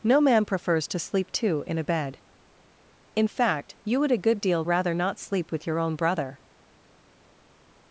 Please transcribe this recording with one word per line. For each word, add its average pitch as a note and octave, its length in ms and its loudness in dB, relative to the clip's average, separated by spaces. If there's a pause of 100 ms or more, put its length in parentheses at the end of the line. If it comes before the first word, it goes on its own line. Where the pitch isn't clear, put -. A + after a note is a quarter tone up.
No B3 160 4
man B3 260 4
prefers E3+ 420 0
to F3+ 120 -6
sleep - 320 -2
two E3 360 -2
in D#3+ 100 -4
a D#3+ 60 -4
bed. D3+ 340 -4 (1000)
In A3 100 4
fact, F3+ 560 -2
you A#3 160 0
would C#4 140 2
a A3+ 60 2
good A3 200 2
deal F3 260 0
rather F3 300 0
not F3+ 240 -2
sleep - 320 -4
with D#3 160 -4
your D#3+ 120 -2
own E3 180 -2
brother. E3 420 -2 (1500)